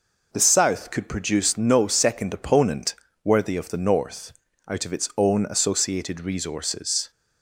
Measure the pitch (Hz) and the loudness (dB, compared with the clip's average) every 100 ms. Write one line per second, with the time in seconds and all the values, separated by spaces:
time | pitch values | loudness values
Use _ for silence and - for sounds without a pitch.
0 | _ _ _ 107 - 185 156 95 - - | _ _ _ 0 4 6 4 0 -4 -8
1 | 104 107 95 104 95 - 117 127 101 - | -6 -6 0 2 2 0 4 4 4 2
2 | 117 - 98 85 - 135 120 73 - - | 0 0 -6 -6 2 4 4 -2 -6 -8
3 | _ _ 104 107 101 90 - 87 95 92 | _ _ 2 2 2 -4 -4 -2 2 2
4 | 65 - - - _ _ - 98 87 87 | 0 -12 -18 -20 _ _ -8 -8 -6 -6
5 | - - 101 104 101 - - 95 - 92 | -6 2 2 2 0 -2 0 0 -2 -4
6 | 85 85 87 92 82 76 - - - - | -6 -8 -6 -6 -6 -6 -8 -8 -4 -4
7 | - _ _ _ | -6 _ _ _